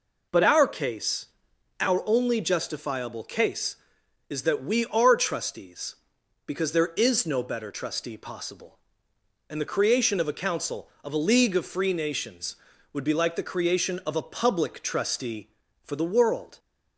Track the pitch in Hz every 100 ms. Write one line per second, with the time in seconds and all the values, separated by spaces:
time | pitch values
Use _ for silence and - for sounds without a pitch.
0 | _ _ _ 175 190 311 285 - 139 110
1 | - - - _ _ _ _ _ 196 185
2 | - 233 247 240 170 175 - 147 151 131
3 | 123 113 - - 190 113 - - _ _
4 | _ _ _ 139 160 147 135 226 226 220
5 | 247 240 - 131 - - 92 87 - -
6 | _ _ _ _ - 147 160 165 165 -
7 | 240 233 165 135 117 117 104 - 120 -
8 | 123 110 - 107 - 92 85 _ _ _
9 | _ _ _ _ _ 156 147 190 208 254
10 | - 196 151 - 190 165 - 110 - _
11 | 147 151 165 247 247 180 - 175 190 175
12 | 151 139 110 87 - - _ _ _ 143
13 | 135 156 170 170 - 180 170 180 - 180
14 | - 147 - - 240 180 139 - - 151
15 | 113 - 123 110 - _ _ _ - 143
16 | 170 214 233 131 87 - _ _ _